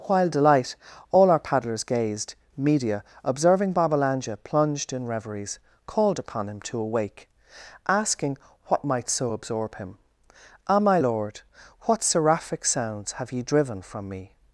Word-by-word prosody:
While 185 -3 +3
delight, 145 -4 +4 0.4
all 190 +1 +8
our 165 -3 +6
paddlers 115 -6 -2
gazed, 110 -4 -3 0.2
Media, 135 -8 0 0.2
observing 180 +8 +3
Babbalanja 135 - +1
plunged 150 -2 0
in 125 -1 -6
reveries, 105 -3 -7 0.3
called 210 -5 +1
upon 105 -3 -7
him 105 -1 -12
to 120 - -7
awake; 110 -2 -4 0.6
asking 185 -8 +1 0.3
what - - 0
might 130 -5 -2
so 125 -4 0
absorb 110 0 -6
him. 100 -2 -13 0.7
"Ah, 195 +2 +5
my 200 -3 +5
lord! 110 -8 -1 0.4
what 225 -1 +1
seraphic 165 -1 +2
sounds 105 -3 -1
have 130 -1 -9
ye 125 -1 -4
driven 130 -7 0
from 100 +1 -11
me!" 95 0 -13
130 Hz, 140 wpm, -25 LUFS, 110-160 Hz, 0.7 s, all